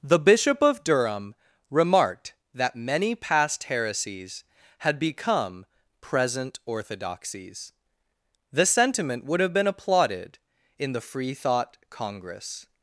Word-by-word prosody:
The 165 Hz, +4 st, +5 dB
Bishop 230 Hz, -, +5 dB
of 290 Hz, -2 st, +4 dB
Durham 110 Hz, -9 st, 0 dB, 0.3 s
remarked 170 Hz, +5 st, +3 dB, 0.2 s
that 125 Hz, 0 st, -1 dB
many 150 Hz, -, -1 dB
past 150 Hz, -8 st, +1 dB
heresies 105 Hz, -6 st, -4 dB, 0.4 s
had 150 Hz, -1 st, 0 dB
become 150 Hz, -, -2 dB, 0.3 s
present 130 Hz, 0 st, -2 dB
orthodoxies. 100 Hz, -4 st, -9 dB, 0.8 s
The 170 Hz, +6 st, +4 dB
sentiment 190 Hz, -, +3 dB
would 170 Hz, +5 st, 0 dB
have 190 Hz, -2 st, +2 dB
been 200 Hz, 0 st, +2 dB
applauded 190 Hz, -, 0 dB, 0.4 s
in 140 Hz, -2 st, -4 dB
the 120 Hz, -, -4 dB
Freethought 130 Hz, -1 st, -3 dB
Congress. 100 Hz, -5 st, -10 dB
135 Hz, 110 wpm, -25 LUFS, 115-175 Hz, 0.8 s, The